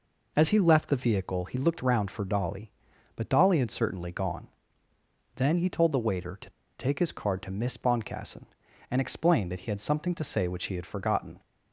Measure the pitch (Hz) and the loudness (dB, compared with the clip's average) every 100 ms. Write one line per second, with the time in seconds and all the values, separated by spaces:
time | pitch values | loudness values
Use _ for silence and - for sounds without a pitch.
0 | _ _ _ - 160 214 165 156 - 135 | _ _ _ 2 4 4 6 4 4 0
1 | 120 101 - 92 90 127 143 - 127 117 | 2 0 0 -4 -4 -2 -2 0 0 0
2 | 98 - 95 101 92 95 110 _ _ _ | 0 -4 -2 -2 -2 -6 -12 _ _ _
3 | _ - 110 135 190 170 120 - 113 92 | _ -8 0 4 4 4 0 0 -2 -2
4 | 87 87 95 - 117 _ _ _ _ _ | -6 -4 -4 -4 -12 _ _ _ _ _
5 | _ _ _ - 135 170 175 - 170 139 | _ _ _ -2 0 2 0 2 2 2
6 | 110 92 82 - - _ _ - 131 143 | 0 -2 -4 -10 -14 _ _ -4 -4 0
7 | 170 - 104 95 - 98 123 - 123 120 | -2 0 -2 -2 -4 -4 -4 0 0 0
8 | 107 92 - - - _ _ _ - 127 | -2 -8 -6 -8 -12 _ _ _ -4 -2
9 | 131 - 170 147 90 92 - 101 - 151 | -2 0 2 4 2 -4 -4 -2 0 0
10 | 175 175 151 110 90 90 - 90 - 101 | -2 -4 -2 0 0 -2 -4 -6 -4 -4
11 | 107 107 87 90 _ _ _ | 0 0 -2 -16 _ _ _